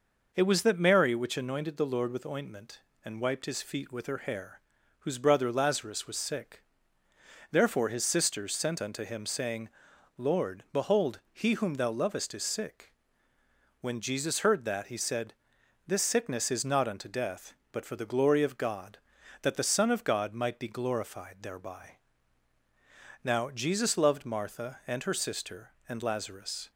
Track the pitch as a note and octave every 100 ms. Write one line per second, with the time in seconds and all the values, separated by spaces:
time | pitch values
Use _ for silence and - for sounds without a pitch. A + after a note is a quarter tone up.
0 | _ _ _ - F#3+ F#3 A3+ F3 F3 G3
1 | C#3 A#2 A#2+ - B2+ C3+ D3+ D3 D3 B2
2 | B2 B2 D3+ C#3 C#3 G#2 A2 - _ _
3 | - A2 B2 C3 - C3 - C#3+ - B2
4 | B2+ C3+ - G#2 F#2+ - _ _ _ _
5 | D#3 B2 C#3+ C#3+ B2 A#2+ C#3+ C#3 A2 G#2
6 | - - - C#3+ - - _ _ _ _
7 | _ _ - - - D#3 A3 - A2 A#2
8 | - E3+ - - G2+ - D#3 E3 G#2+ G#2+
9 | G#2 A2+ G#2+ - B2 A2+ A2 _ - -
10 | _ - B2+ F3+ G#2+ F#2 - C#3+ C3 G#3
11 | D#3 - _ - A3 A3+ G3+ C3+ A#2+ A#2
12 | F#3 C#3 - G#2 - - G#3+ _ - _
13 | _ _ _ _ _ _ _ _ B2 A#2+
14 | G#2+ C3+ D#3 - G#3 G3 A2+ G2 G2+ A#2
15 | - A#2+ A2 _ _ _ _ _ - G3
16 | - A#3+ A#3 B2 - A#2+ C3+ C#3 A#2+ G2
17 | G#2 B2 A2 F#2 - - _ A#2 - A#2
18 | A2 B2 C#3 D3 C#3+ B2+ A#2+ G2+ G2 -
19 | _ _ - - C#3 - C3+ - A3+ A#3
20 | - G#2+ G#2 A2+ A#2+ A#2+ A#2+ - B2+ B2
21 | A2 A2 F#2 F#2 G#2 F#2 F#2+ F2+ - -
22 | _ _ _ _ _ _ _ _ _ -
23 | - - B2+ A#2 B2+ B2+ C#3 G3+ A3+ -
24 | D3 C#3 B2 A2 G#2 - A#2+ - - B2
25 | F#3+ - - G#2 - F#2 A2 _ - A#2
26 | A#2 G#2+ G2 F#2+ G2+ - -